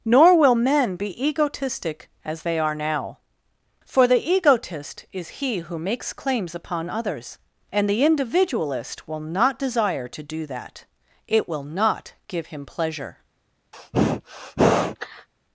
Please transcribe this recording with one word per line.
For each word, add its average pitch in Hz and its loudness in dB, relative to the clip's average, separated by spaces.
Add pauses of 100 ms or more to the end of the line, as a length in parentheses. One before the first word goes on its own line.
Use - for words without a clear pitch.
Nor 294 8
will 285 6
men 240 2
be 208 -4
egotistic 285 -4 (160)
as 156 -6
they 170 -2
are 156 0
now. 151 -4 (680)
For 254 4
the 247 4
egotist 254 0
is - -8
he 247 -2
who 165 -6
makes 185 -6
claims 233 -2
upon 170 -6
others, 175 -6 (340)
and 202 0
the 214 2
Individualist 247 0
will 156 -6
not 196 0
desire 208 0
to 151 -12
do 156 -6
that. 123 -10 (420)
It 220 2
will 147 -4
not 170 -2 (140)
give 170 -4
him 143 -10
pleasure. 147 -6 (2250)